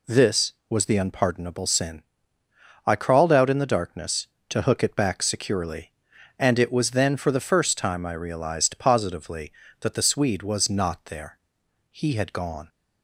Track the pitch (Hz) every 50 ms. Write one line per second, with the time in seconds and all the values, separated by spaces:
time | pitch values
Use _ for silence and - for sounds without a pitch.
0 | _ - 107 131 131 104 104 - - - _ _ _ _ 117 107 - - 110 101
1 | 92 95 - - 101 92 82 87 87 87 85 92 92 - - - 90 82 80 78
2 | _ _ _ _ _ _ _ _ _ _ _ _ _ - - _ _ - 107 -
3 | - - 131 139 170 170 151 131 131 131 135 139 143 131 117 87 87 - _ -
4 | 80 82 - - - _ _ _ _ _ - 110 - 135 120 - - 107 _ -
5 | 104 95 90 - - - - - - - 110 92 87 82 78 82 - _ _ _
6 | _ _ _ - - _ _ - 139 127 120 120 120 - 131 123 120 117 123 127
7 | 135 139 143 131 - 151 131 131 - - 190 180 147 - - - - 98 90 87
8 | 87 87 85 80 85 85 85 82 80 78 82 80 78 - - _ - 135 123 117
9 | 107 92 85 78 - - 85 80 76 73 _ - - - _ _ - 113 _ -
10 | - - - 139 147 131 104 90 98 98 104 104 - - 101 98 95 87 80 -
11 | _ - 85 76 76 76 - _ _ _ _ _ _ _ _ _ _ _ _ -
12 | - 156 131 107 98 - - 92 87 85 80 76 76 - _ _ _ _ _ _